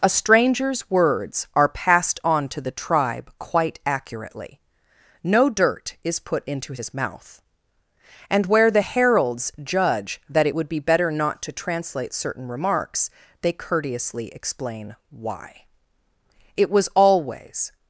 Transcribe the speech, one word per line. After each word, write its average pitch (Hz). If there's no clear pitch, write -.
A 285
stranger's 247
words 147
are 147
passed -
on 151
to -
the 131
tribe 123
quite 165
accurately; 117
no 214
dirt 190
is 165
put -
into 143
his 127
mouth, -
and 196
where 220
the 208
heralds 190
judge 139
that 151
it 147
would 156
be 160
better 165
not 151
to -
translate -
certain -
remarks 143
they 170
courteously 127
explain 110
why. 110
It 185
was 196
always 190